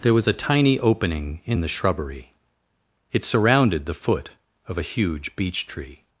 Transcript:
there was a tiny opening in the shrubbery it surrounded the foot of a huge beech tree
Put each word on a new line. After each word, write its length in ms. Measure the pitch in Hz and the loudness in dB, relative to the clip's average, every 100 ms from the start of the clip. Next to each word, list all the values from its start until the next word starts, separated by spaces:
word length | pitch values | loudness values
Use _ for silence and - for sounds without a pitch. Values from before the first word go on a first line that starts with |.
there 140 | 120 | 4
was 120 | 113 110 | 4 2
a 60 | |
tiny 460 | 104 - 143 139 135 | -2 0 4 4 4
opening 600 | 113 110 90 78 73 78 | 2 2 0 -2 -6 -8
in 160 | - 113 | -4 -2
the 60 | 82 | -2
shrubbery 680 | - 95 80 71 67 - _ _ _ _ _ _ _ _ | 0 0 0 -6 -10 -18 _ _ _ _ _ _ _ _
it 120 | 123 | -4
surrounded 640 | - 117 110 135 123 80 | 0 2 4 4 4 0
the 80 | 73 | -4
foot 380 | - - 80 - _ _ _ - | -6 -2 -2 -2 _ _ _ -8
of 120 | 87 | -6
a 20 | |
huge 540 | 80 - 95 76 71 | -6 -2 -2 -2 -8
beech 320 | - 92 90 - | -4 -4 -4 -8
tree 380 | - 69 71 _ _ | -12 -14 -18 _ _